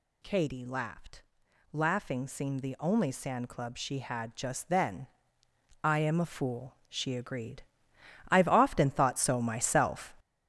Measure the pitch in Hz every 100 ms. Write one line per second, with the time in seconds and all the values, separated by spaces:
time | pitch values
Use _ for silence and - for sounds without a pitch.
0 | _ _ - 202 147 127 123 131 113 -
1 | - - _ _ _ _ _ 151 156 196
2 | - 127 131 - 139 135 135 127 156 226
3 | 156 - 143 127 123 - 120 135 - 139
4 | 120 120 117 - 131 127 - 180 139 90
5 | 131 _ _ _ _ _ _ - 156 151
6 | 156 165 170 - 131 120 131 _ _ -
7 | 135 123 123 131 113 127 - _ _ _
8 | - - - 185 170 185 269 - 139 -
9 | 131 - - 123 117 113 - 156 110 64
10 | - - _ _